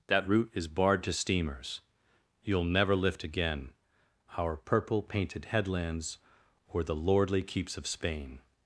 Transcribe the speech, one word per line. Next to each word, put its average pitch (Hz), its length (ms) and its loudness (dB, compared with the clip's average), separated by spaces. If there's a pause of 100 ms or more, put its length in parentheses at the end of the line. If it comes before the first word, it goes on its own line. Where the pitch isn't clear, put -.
That 98 200 2
route 113 260 4
is 85 140 -2
barred 95 360 4
to 92 100 -2
steamers: 80 680 -2 (600)
you'll 92 240 0
never 95 300 4
lift 92 280 0
again 78 520 -4 (600)
Our 82 220 -2
purple 107 460 0
painted 92 420 -4
headlands 87 720 -2 (500)
or 85 160 -2
the 80 120 -2
lordly 95 480 4
keeps - 340 -4
of 73 80 -12
Spain. 71 540 -6 (260)